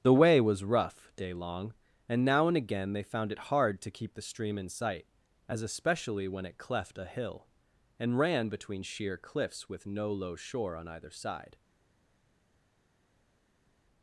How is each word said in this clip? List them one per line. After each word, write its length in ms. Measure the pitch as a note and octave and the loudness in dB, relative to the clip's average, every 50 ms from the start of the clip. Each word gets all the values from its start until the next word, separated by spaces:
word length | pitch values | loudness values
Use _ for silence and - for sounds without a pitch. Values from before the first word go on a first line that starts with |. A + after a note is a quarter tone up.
| - | 8
The 100 | B2+ B2+ | 8 10
way 260 | C3 D#3+ E3+ E3 C3+ | 10 10 10 10 8
was 220 | A2+ G#2+ G#2 F#2+ G2 | 8 6 2 2 0
rough 480 | G2 A#2+ A2+ F2+ D2+ - - - - _ | 2 2 2 2 0 -6 -14 -20 -20 _
day 160 | - F#2+ F2+ | -8 -6 -6
long, 440 | F2+ F2 F2 F2 F2 F2+ G2 A2+ - _ _ _ _ _ _ - | -6 -6 -6 -6 -6 -6 -6 -8 -10 _ _ _ _ _ _ 0
and 160 | A#2+ B2 B2+ | 2 4 4
now 220 | C3+ C#3 D3 D#3+ | 6 6 6 4
and 100 | E3+ F3 | 4 4
again 360 | D#3+ A#2+ G2+ A2 G2 F#2+ G2 G2+ | 2 0 0 -2 -2 0 0 -2
they 100 | G#2 G2+ | -4 -4
found 280 | - - A2+ A2 G#2 | -4 -4 -2 -2 -2
it 200 | G#2 - - - | -4 -8 -4 0
hard 320 | C#3+ C#3+ C3 A2 G2+ F#2 - | 2 4 4 2 2 -2 -8
to 80 | G#2+ | -12
keep 240 | - - A#2 G#2 _ | -8 -8 -10 -10 _
the 80 | - - | -12 -12
stream 340 | - - - A2+ G#2+ G#2 | -12 -8 -4 -4 -4 -2
in 100 | G2+ F#2+ | -4 -6
sight, 380 | F2 - - A#2+ A2 F#2+ E2 - _ _ _ _ _ _ _ _ | -8 -8 -4 -4 -4 -4 -6 -10 _ _ _ _ _ _ _ _
as 140 | - B2+ A2 | -6 -4 -4
especially 640 | A2+ G#2+ - - _ D#3+ E3+ - - B2+ G#2+ G2+ F#2+ | -4 -4 -6 -2 _ 0 0 0 -2 -4 -4 -2 -2
when 180 | F#2+ F#2+ F#2+ F#2+ | -4 -4 -4 -6
it 120 | F2 - | -8 -10
cleft 400 | - - - B2+ A2 F#2 - - | -14 -8 -4 -4 -4 -4 -6 -10
a 80 | G2 F#2 | -12 -12
hill, 440 | F2 - B2+ A#2+ G2 E2 - - _ _ _ _ _ _ _ _ _ _ _ | -8 -6 -6 -6 -6 -8 -10 -16 _ _ _ _ _ _ _ _ _ _ _
and 180 | A#2 A#2+ A#2+ | -2 0 2
ran 320 | B2+ D3 F3 E3+ B2+ A2+ G#2+ | 2 2 4 2 0 0 -2
between 320 | G#2+ - - - G2+ F#2+ | -4 -8 -8 -8 -8 -8
sheer 340 | F#2+ - - - G#2+ G2 F#2 | -6 -8 -8 -6 -4 -4 -6
cliffs 540 | E2+ - - - D3+ B2 - - - - - | -6 -12 -8 -4 -4 -4 -4 -6 -12 -12 -12
with 160 | G2 F2 - | -14 -12 -8
no 260 | G2+ G2 G2+ G#2+ G#2+ | -8 -6 -4 -2 -2
low 240 | G2+ G2 F#2+ F2+ E2+ | -2 -4 -4 -6 -8
shore 400 | D#2+ - - - B2+ A2 F#2 E2 | -10 -10 -8 -6 -4 -4 -4 -6
on 120 | E2 E2 | -8 -10
either 240 | E2+ D#2+ E2 - - | -10 -12 -12 -14 -16
side. 460 | - - - A2 F#2 D#2+ - - - _ _ _ _ _ _ _ _ _ _ _ _ _ _ _ _ _ _ _ _ _ _ _ _ _ _ _ _ _ _ _ _ _ _ _ _ _ _ _ _ _ _ _ _ _ _ _ _ _ | -16 -8 -8 -8 -8 -8 -12 -16 -20 _ _ _ _ _ _ _ _ _ _ _ _ _ _ _ _ _ _ _ _ _ _ _ _ _ _ _ _ _ _ _ _ _ _ _ _ _ _ _ _ _ _ _ _ _ _ _ _ _